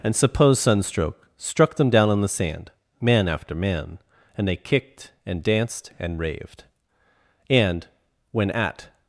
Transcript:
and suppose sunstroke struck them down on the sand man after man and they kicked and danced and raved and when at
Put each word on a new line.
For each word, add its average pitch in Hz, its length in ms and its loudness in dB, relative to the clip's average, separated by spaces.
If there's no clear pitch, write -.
and 110 120 0
suppose 139 440 4
sunstroke 101 760 -2
struck - 400 0
them 135 140 2
down 107 200 4
on 101 120 2
the 101 60 -2
sand 82 440 -6
man 117 280 2
after 78 260 -6
man 87 420 -4
and 104 120 -2
they 90 80 0
kicked - 560 -6
and 90 160 -6
danced 110 560 -2
and 85 220 -6
raved - 440 -8
and 98 360 2
when 101 180 0
at - 480 -6